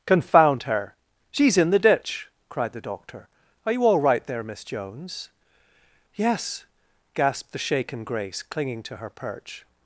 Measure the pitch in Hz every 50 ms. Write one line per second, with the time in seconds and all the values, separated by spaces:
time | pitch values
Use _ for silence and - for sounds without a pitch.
0 | _ - 190 175 - - - 165 160 151 139 120 - 139 110 104 101 98 _ _
1 | _ _ _ _ _ _ - - 285 269 170 190 165 165 196 202 190 220 190 -
2 | - - - - - - _ _ _ _ - 147 120 110 - 117 101 113 101 -
3 | _ - - 104 107 _ _ _ _ _ _ _ _ 220 240 254 247 226 202 156
4 | 139 143 123 - - - 127 117 110 110 107 - - - 135 110 98 98 104 127
5 | 175 180 - - - - _ _ _ _ _ _ _ _ _ _ _ _ _ _
6 | _ _ _ - 208 233 226 - - - - - - _ _ _ _ _ _ _
7 | _ _ _ - 143 139 - - - _ - 135 - - 151 135 123 - 135 117
8 | 110 - 123 110 101 98 - - - _ - 156 147 135 120 113 107 - 127 107
9 | 110 104 _ - - 113 101 - _ - - - - _ _ _ _